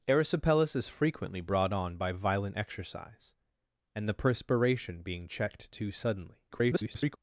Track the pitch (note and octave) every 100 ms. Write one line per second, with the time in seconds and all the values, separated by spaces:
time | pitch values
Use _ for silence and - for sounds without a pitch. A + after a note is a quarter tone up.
0 | - C#3+ D#3 E3 D#3+ D#3 D#3 C#3 - -
1 | F3+ - F#2 F#2+ F2 F#2+ F#2+ G2 F2+ F2
2 | F#2 F#2 G2 G2+ G2+ G2+ G#2 - F2+ -
3 | - A#2 - _ _ _ _ _ _ A2
4 | G#2+ - C3 A#2+ - B2 B2 B2+ - E2+
5 | F2 F2 F2 - G#2 - - - G#2 -
6 | A#2 G2 E2+ - _ - B2 B2 G#2+ -
7 | D3 -